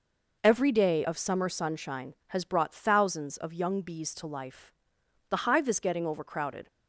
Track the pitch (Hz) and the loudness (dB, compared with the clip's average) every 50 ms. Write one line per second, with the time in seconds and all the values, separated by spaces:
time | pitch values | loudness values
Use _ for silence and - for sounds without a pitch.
0 | _ _ _ _ _ _ _ _ - 208 226 233 262 285 233 220 202 185 165 156 | _ _ _ _ _ _ _ _ 6 6 6 6 4 4 6 6 4 6 4 2
1 | 139 - 165 - - - 190 185 185 180 - - 175 156 160 156 - 151 135 131 | 0 -2 -4 -4 -2 -2 0 0 0 -2 -2 -4 -4 -4 -4 -4 -6 -8 -8 -8
2 | 127 139 - _ _ _ - 190 175 _ 185 170 156 - - - - 220 202 208 | -10 -12 -16 _ _ _ -4 -4 -4 _ 0 0 0 0 -4 -4 2 4 4 4
3 | 208 190 - 160 147 143 - - - 160 165 165 180 180 196 196 170 175 170 160 | 4 2 0 -6 -8 -8 -8 -8 -10 -10 -6 -4 -2 -2 -2 -4 -4 -6 -8 -8
4 | 160 151 - - - 156 147 139 131 131 - - - - _ _ _ _ _ _ | -8 -8 -8 -10 -10 -8 -8 -8 -10 -12 -14 -18 -20 -20 _ _ _ _ _ _
5 | _ _ _ _ _ _ 196 190 - 233 254 320 294 254 202 - - 185 170 170 | _ _ _ _ _ _ -4 -2 2 2 2 2 2 2 -2 0 0 -2 -2 0
6 | 170 160 156 156 147 - - 160 147 139 120 - - _ _ _ _ | -2 -2 -4 -6 -10 -8 -6 -4 -4 -4 -6 -10 -16 _ _ _ _